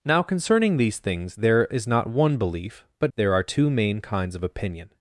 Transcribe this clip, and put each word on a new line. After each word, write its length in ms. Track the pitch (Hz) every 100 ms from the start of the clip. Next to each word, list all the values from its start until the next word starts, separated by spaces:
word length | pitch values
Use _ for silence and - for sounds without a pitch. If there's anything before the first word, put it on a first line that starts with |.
Now, 200 | 151 165
concerning 540 | 175 185 - 226 220 156
these 220 | 117 -
things 360 | - 87 90
there 300 | - 113 113
is 220 | 113 123 110
not 200 | 117 -
one 300 | 120 151 139
belief, 480 | 92 85 98 - _ _
but 140 | 147
there 180 | - 101
are 100 | 95
two 280 | - - 147
main 300 | 127 104 104
kinds 340 | - 101 92
of 80 | 87
opinion. 480 | 90 - 98 82 92 _